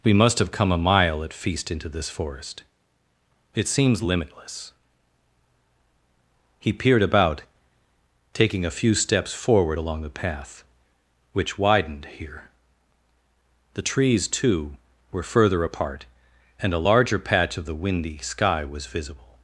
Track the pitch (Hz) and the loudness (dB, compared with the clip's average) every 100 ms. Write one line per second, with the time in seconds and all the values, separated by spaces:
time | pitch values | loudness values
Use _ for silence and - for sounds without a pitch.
0 | 113 101 117 - 92 - 98 87 87 98 | 4 6 4 4 -2 0 0 2 4 4
1 | 87 76 78 - 107 80 - 78 80 78 | 4 0 -8 -6 -6 -6 -6 -8 -6 -8
2 | 78 - 78 67 - - _ _ _ _ | -8 -8 -8 -8 -16 -18 _ _ _ _
3 | _ _ _ _ _ - - - 135 107 | _ _ _ _ _ -4 -2 2 2 2
4 | 85 90 76 - - - - _ _ _ | 0 -2 -2 -12 -18 -16 -16 _ _ _
5 | _ _ _ _ _ _ _ _ _ _ | _ _ _ _ _ _ _ _ _ _
6 | _ _ _ _ _ _ 113 98 127 120 | _ _ _ _ _ _ -4 2 4 4
7 | 95 104 87 76 - _ _ _ _ _ | 4 4 4 0 -12 _ _ _ _ _
8 | _ _ _ - 110 98 85 - 117 104 | _ _ _ 0 0 2 -4 0 0 0
9 | - 98 - - - 107 80 80 80 80 | 0 -2 -2 -8 0 2 2 -2 -4 -6
10 | 76 - 92 73 71 - _ _ _ _ | -8 -8 -8 -8 -14 -20 _ _ _ _
11 | _ _ _ 98 - - 101 107 76 73 | _ _ _ -4 -4 -2 2 2 0 -10
12 | 73 - 78 71 - _ _ _ _ _ | -16 -16 -16 -16 -20 _ _ _ _ _
13 | _ _ _ _ _ _ _ - - - | _ _ _ _ _ _ _ -8 -4 2
14 | 135 110 - - 131 87 73 69 _ _ | 4 2 0 0 2 0 -2 -12 _ _
15 | _ 92 80 120 107 90 82 - 76 65 | _ -8 0 4 4 2 -2 -4 -6 -6
16 | - _ _ _ _ _ 101 85 87 113 | -18 _ _ _ _ _ -2 0 4 4
17 | 127 98 - 95 87 - 82 78 98 90 | 4 -2 2 2 2 -2 -8 -6 -2 -2
18 | 80 76 - - 101 82 71 73 - - | -4 -10 -12 0 0 0 -4 -10 -8 -8
19 | 76 73 - _ | -8 -14 -20 _